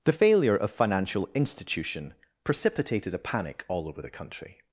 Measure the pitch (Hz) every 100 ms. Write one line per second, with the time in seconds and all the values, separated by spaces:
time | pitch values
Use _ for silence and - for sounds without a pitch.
0 | - 147 214 214 131 101 104 - 110 95
1 | 95 101 92 139 139 - - - 78 80
2 | 71 - _ _ - - 220 - - 110
3 | 95 87 - 113 82 - - 90 80 71
4 | - - 82 - - - _